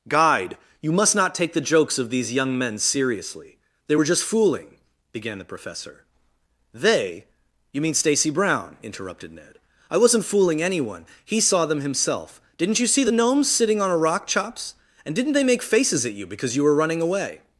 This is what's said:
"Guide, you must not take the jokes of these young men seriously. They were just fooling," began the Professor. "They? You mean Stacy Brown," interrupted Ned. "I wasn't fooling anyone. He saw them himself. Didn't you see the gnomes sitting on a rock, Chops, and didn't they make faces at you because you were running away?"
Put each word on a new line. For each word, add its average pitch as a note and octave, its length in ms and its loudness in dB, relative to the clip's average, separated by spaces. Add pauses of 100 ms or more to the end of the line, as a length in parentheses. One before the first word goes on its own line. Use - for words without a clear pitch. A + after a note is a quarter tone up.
"Guide, C#3+ 500 2 (240)
you D#3 100 -2
must G3 220 2
not F#3 220 0
take E3+ 180 -2
the E3 80 0
jokes D3+ 380 2
of A#2+ 100 -4
these A#2+ 240 -4
young C3 240 -2
men A#2+ 220 -4
seriously. G#2 800 -4 (260)
They D3+ 100 2
were D3+ 120 4
just E3 180 0
fooling," F#3 540 0 (340)
began G#2+ 280 -10
the F2+ 120 -16
Professor. - 540 -14 (680)
"They? A2+ 540 -2 (460)
You C#3 80 -4
mean D#3 140 0
Stacy D3+ 360 2
Brown," C3+ 500 -2
interrupted F#2+ 520 -14
Ned. D2+ 260 -20 (320)
"I D#3 60 -2
wasn't A#3 280 4
fooling F3 380 2
anyone. B2 420 -4 (200)
He A3 160 0
saw F3 260 2
them D3+ 140 -2
himself. C3+ 600 -4 (160)
Didn't G3+ 220 0
you A#3+ 80 2
see C#4 160 2
the A#3+ 120 2
gnomes B3 360 4
sitting G#3+ 320 2
on F#3+ 100 0
a F3 60 2
rock, D#3+ 300 0
Chops, - 480 -4 (320)
and D#3 100 -4
didn't C4 160 0
they C#4 120 4
make G#3 180 2
faces A3 420 2
at A#2+ 80 -4
you G2+ 140 -10
because G#2+ 280 -6
you C#3+ 100 0
were D3 100 6
running D#3+ 260 0
away?" E3 400 -4 (200)